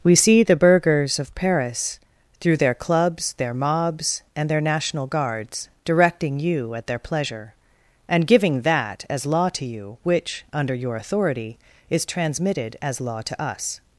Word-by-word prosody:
We 175 0 +8
see 220 +7 +8
the 180 - +6
burghers 160 -5 +5
of 145 - -7
Paris, 155 -11 -1 0.4
through 165 -2 +3
their 135 -5 +3
clubs, 170 +4 0
their 120 -2 -3
mobs, 155 +4 -1
and 150 +1 -3
their 155 0 +2
national 155 -2 -1
guards, 125 -7 -4 0.2
directing 170 -3 +2
you 145 -8 -2
at 115 - -9
their 120 -2 -4
pleasure, 115 -8 -6 0.5
and 170 -2 +2
giving 195 - +5
that 160 +3 0
as 140 -2 -4
law 165 +5 +1
to 145 -3 -6
you, 110 -2 -11
which, 175 -1 -1
under 140 -3 -2
your 125 -2 -5
authority, 120 - -3 0.3
is 165 0 0
transmitted 165 - -3
as 140 -4 -4
law 115 -3 -6
to - - -7
us. - - -5
150 Hz, 160 wpm, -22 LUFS, 125-170 Hz, 0.5 s, We